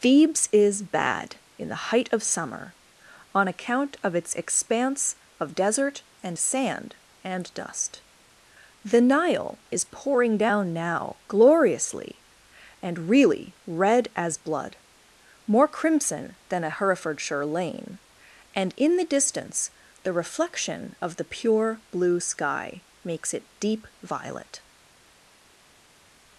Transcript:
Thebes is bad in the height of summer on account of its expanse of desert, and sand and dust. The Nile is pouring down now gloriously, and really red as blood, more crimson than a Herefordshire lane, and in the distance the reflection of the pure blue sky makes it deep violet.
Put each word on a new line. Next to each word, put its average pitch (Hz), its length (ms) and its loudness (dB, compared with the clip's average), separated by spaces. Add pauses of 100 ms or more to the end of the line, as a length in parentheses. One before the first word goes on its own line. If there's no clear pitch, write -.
Thebes 294 500 6
is 208 300 4
bad 147 540 -2 (240)
in - 100 -8
the - 240 -4
height 240 180 2
of 220 120 0
summer - 520 -6 (600)
on 196 120 4
account 254 540 -4
of 185 140 -2
its 170 180 -2
expanse - 840 -2 (240)
of - 140 -6
desert, 269 500 0 (180)
and 175 180 -8
sand - 580 -4 (260)
and 185 320 -8
dust. - 500 -10 (760)
The 233 200 4
Nile 277 680 2
is - 140 -4
pouring 240 540 0
down 208 340 0
now 165 560 -4
gloriously, 226 960 4 (580)
and 170 280 -6
really 226 560 4
red 202 500 2
as 170 220 -4
blood, - 400 -6 (680)
more 240 220 6
crimson 294 680 -2 (100)
than 175 160 -2
a 151 100 -4
Herefordshire 156 760 -2
lane, 151 520 -6 (560)
and 190 240 -2
in 330 200 4
the 359 80 0
distance - 680 -2 (320)
the 185 100 -2
reflection - 880 -4
of 175 140 -8
the 170 100 -6
pure 220 640 0
blue 175 300 0
sky - 680 -6 (180)
makes - 320 -6
it - 140 -8 (120)
deep 214 280 -2 (140)
violet. - 600 -10 (1800)